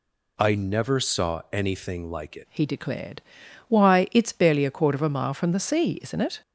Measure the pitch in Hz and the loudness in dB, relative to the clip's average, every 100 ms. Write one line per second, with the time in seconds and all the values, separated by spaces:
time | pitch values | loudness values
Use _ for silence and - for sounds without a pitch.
0 | _ _ _ - 107 104 98 104 117 135 | _ _ _ 0 2 2 0 -2 0 -2
1 | - - 87 82 - 101 98 95 - 87 | -2 -2 -2 -2 -6 -4 -4 -4 -6 -8
2 | 85 82 78 69 - - 147 135 - 120 | -8 -10 -10 -16 -14 -6 -4 -4 -8 -8
3 | 87 - _ - - - _ 220 196 185 | -10 -14 _ -20 -20 -20 _ 4 6 6
4 | 185 233 220 - 170 147 139 - 151 135 | 4 2 0 2 4 4 0 2 0 2
5 | 151 139 131 139 175 185 - 311 285 - | -2 -2 -4 -2 -2 -2 -2 0 0 -2
6 | - 160 277 - _ | -6 -4 -4 -6 _